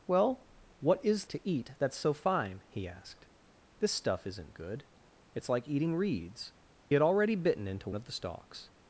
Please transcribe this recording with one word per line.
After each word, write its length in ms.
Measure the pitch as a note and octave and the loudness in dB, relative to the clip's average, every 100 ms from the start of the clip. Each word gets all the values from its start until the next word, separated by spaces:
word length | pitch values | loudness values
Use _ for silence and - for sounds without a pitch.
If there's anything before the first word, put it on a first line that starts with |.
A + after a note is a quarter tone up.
| - | 2
"Well 400 | F3+ A3+ B3+ - - - - | 4 4 0 -10 -20 -20 -2
what 260 | C#3 F#3 | 2 4
is 220 | G#3 G#3+ | 4 0
to 240 | - - G3+ | -2 -6 -2
eat 260 | D3 - - | -2 -4 -4
that's 160 | C3+ - | -4 0
so 180 | D#3 | 0
fine?" 480 | D3 F#3+ F#3 G#2 F#2+ - | 0 0 0 -2 -8 -10
he 200 | - F2+ | -8 -8
asked. 400 | F2 - - - - _ - _ - | -10 -18 -20 -20 -20 _ -20 _ -2
"This 100 | G#3 | -2
stuff 340 | - - F#2 | 0 0 0
isn't 300 | G2 F#2 D#2 | -4 -10 -14
good. 320 | - E2 A#2+ - - - _ - | -12 -8 -8 -10 -20 -20 _ -12
It's 160 | A#2+ - | -10 0
like 180 | B2 A#2+ | -2 0
eating 280 | C#3+ E3 E3 | 0 0 0
reeds." 560 | G3+ G#2+ E2+ - - _ - _ - | 0 -2 -6 -14 -18 _ -20 _ 2
Had 80 | C#3+ | 4
already 340 | D#3 G3 G#3+ G#3 | 6 4 2 2
bitten 320 | E3+ - F#2+ | 2 2 -2
into 220 | F#2+ - | -6 -6
of 100 | G#2 | -8
the 80 | - | -8
stalks. 560 | - F2+ F2 - - - _ | -8 -8 -8 -14 -20 -20 _